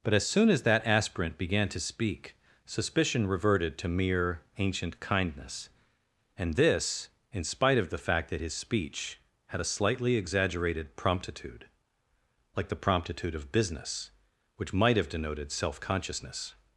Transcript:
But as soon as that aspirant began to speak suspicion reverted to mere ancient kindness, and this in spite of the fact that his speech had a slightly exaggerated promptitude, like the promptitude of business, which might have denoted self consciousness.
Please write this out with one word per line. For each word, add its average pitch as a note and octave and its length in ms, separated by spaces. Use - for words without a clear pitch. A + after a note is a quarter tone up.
But G#2 100
as G#2 120
soon A3 240
as D#3 140
that A2 220
aspirant G#2 520
began G2 320
to F2+ 100
speak - 560
suspicion B2 640
reverted F#2+ 500
to F2+ 120
mere F2+ 540
ancient F#2 420
kindness, F2+ 720
and E2+ 180
this A#2+ 540
in F2+ 120
spite C3 340
of F2 120
the E2+ 80
fact E2 320
that D#2+ 100
his D#2+ 140
speech - 680
had F#2 140
a E2+ 40
slightly A#2+ 520
exaggerated F2 800
promptitude, - 720
like G2 120
the - 80
promptitude F2 580
of D2 180
business, - 580
which - 180
might A2 220
have F2 120
denoted D2+ 420
self - 300
consciousness. - 760